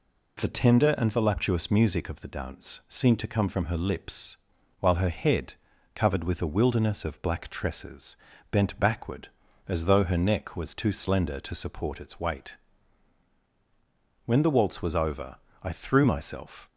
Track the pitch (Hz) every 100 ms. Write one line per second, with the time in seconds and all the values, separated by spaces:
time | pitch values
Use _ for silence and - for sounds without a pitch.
0 | _ _ _ - - - 123 120 147 147
1 | 113 117 107 98 - 87 - 104 113 87
2 | - 73 - 73 65 67 - - _ -
3 | 127 113 - - 101 98 78 85 95 82
4 | - - - - _ _ _ _ 92 87
5 | 92 - 160 98 - - _ _ _ -
6 | 107 87 82 87 82 82 123 117 110 104
7 | 80 - 85 82 - - 87 - 69 71
8 | - - - - _ 104 98 - 104 113
9 | - 67 - _ _ _ - 90 82 98
10 | 87 87 92 104 - - 80 - 104 95
11 | - 95 80 69 - - 76 - 78 71
12 | 73 - 85 71 - - _ _ _ _
13 | _ _ _ _ _ _ _ _ _ _
14 | _ _ - 123 156 135 101 - 87 82
15 | 80 69 65 - _ _ 87 85 - 131
16 | 139 73 - 65 71 - -